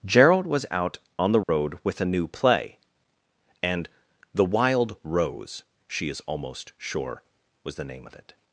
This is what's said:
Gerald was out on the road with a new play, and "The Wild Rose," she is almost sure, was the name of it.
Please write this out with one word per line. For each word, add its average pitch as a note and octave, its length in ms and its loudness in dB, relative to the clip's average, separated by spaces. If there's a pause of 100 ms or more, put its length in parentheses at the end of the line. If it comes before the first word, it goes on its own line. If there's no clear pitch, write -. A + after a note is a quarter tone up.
Gerald E3 440 6
was C#3+ 240 -2
out F2+ 260 -2 (220)
on F#2 120 2
the A2 80 6
road D2+ 440 0
with - 180 -4
a F#2+ 40 0
new F2+ 220 0
play, A2 500 0 (840)
and F2+ 260 -2 (460)
"The G2+ 120 4
Wild A#2 580 0
Rose," D#2 600 -4 (240)
she - 220 -6
is C#2 120 -8
almost C#2 560 -10
sure, C2 460 -8 (400)
was - 120 -10
the D2+ 80 -8
name A2+ 240 -12
of A2+ 100 -20
it. - 200 -20 (180)